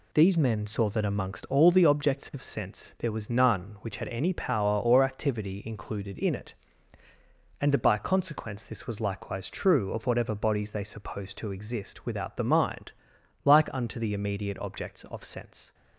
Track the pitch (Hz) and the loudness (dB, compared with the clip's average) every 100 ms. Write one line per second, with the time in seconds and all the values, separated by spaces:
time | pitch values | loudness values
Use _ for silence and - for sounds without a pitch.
0 | _ - 180 165 135 107 104 - 107 107 | _ 4 6 6 2 2 -2 0 0 2
1 | 104 101 98 - - 139 170 180 165 147 | 0 0 -2 -6 -2 6 6 8 4 4
2 | 143 135 - 131 - - 98 - - - | 0 -2 -6 -8 -6 -6 -6 -8 -14 -4
3 | 117 110 104 117 127 98 95 104 117 - | -2 -2 0 4 4 2 -4 -10 -10 -6
4 | - 117 165 180 - 113 104 104 117 127 | -6 -2 -2 -2 -2 0 2 2 4 4
5 | 135 - 143 117 98 98 113 107 - 104 | 4 0 -2 -2 -4 -6 -6 -8 -6 -6
6 | 98 98 185 117 - - _ _ _ - | -6 -2 -2 -2 -8 -20 _ _ _ -20
7 | - _ _ _ _ _ 143 131 120 107 | -20 _ _ _ _ _ 0 4 4 2
8 | - 190 - 139 113 104 - - - 104 | 2 0 0 -8 -8 -10 -10 -10 -8 -2
9 | 107 95 - 98 - - 190 147 98 107 | -2 -4 -6 -6 -6 0 4 4 2 -2
10 | - 117 113 104 110 107 104 104 101 - | 0 0 0 0 0 0 -2 -4 -6 -8
11 | - - 95 - 107 95 104 117 - - | -8 -8 -8 -8 -6 -6 -4 -4 -6 -6
12 | - 104 95 - 113 160 117 - - - | -6 -4 -6 -2 2 2 2 -4 -14 -20
13 | _ _ _ _ 143 151 151 131 120 120 | _ _ _ _ 6 6 6 -2 -4 -2
14 | 110 101 101 101 101 98 101 - 98 - | -2 -2 -2 -2 -4 -4 -8 -6 -8 -8
15 | - 110 - - 101 - - _ _ | -10 -8 -4 -6 -6 -8 -8 _ _